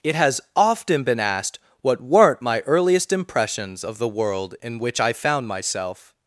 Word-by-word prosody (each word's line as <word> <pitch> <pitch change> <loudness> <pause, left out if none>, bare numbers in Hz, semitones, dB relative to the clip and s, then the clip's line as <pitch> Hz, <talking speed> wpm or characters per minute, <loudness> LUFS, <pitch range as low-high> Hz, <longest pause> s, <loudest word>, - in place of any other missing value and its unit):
It 155 +1 0
has 150 -5 +2
often 205 -9 +2
been 125 -3 0
asked 100 -2 -2 0.2
what 125 -2 0
weren't 180 - +5
my 115 -2 -1
earliest 180 +1 +2
impressions 110 - -3
of 110 - -9
the 120 - -2
world 105 -4 -4
in 115 -1 -10
which 120 +1 -2
I 115 +1 +3
found 145 -2 -1
myself. 95 -1 -6
120 Hz, 170 wpm, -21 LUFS, 105-160 Hz, 0.2 s, weren't